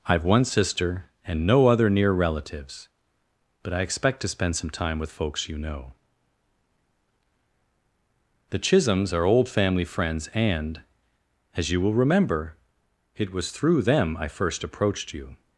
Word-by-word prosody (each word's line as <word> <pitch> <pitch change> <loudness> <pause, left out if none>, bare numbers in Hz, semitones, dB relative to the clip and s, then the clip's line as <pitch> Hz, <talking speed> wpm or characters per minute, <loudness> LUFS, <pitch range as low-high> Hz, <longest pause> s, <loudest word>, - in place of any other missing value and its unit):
"I've 85 -1 +1
one 110 +8 +5
sister 90 -5 -1
and 80 -2 -4
no 130 +6 +6
other 115 -2 +5
near 100 0 +3
relatives, 75 -5 -4 0.8
but - - -7
I 90 - -1
expect 135 +9 -1
to 105 - -3
spend 90 -3 -3
some 85 -2 -4
time 80 0 -4
with 80 0 -7
folks 75 -1 -5
you 80 - -9
know. 70 -4 -10 2.6
The - - -3
Chisholms 100 - +3
are 85 0 +1
old 125 +4 +4
family 95 -7 +1
friends 80 -4 -4
and, 80 -8 -2 0.8
as - - -2
you 90 0 +1
will 105 +3 +1
remember, 125 - +2 0.6
it 100 -3 -4
was 90 -1 -4
through 160 +3 +2
them 80 0 +2
I 80 -3 -6
first - - -4
approached 100 -1 -3
you." 65 -4 -13
90 Hz, 145 wpm, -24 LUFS, 80-105 Hz, 2.6 s, no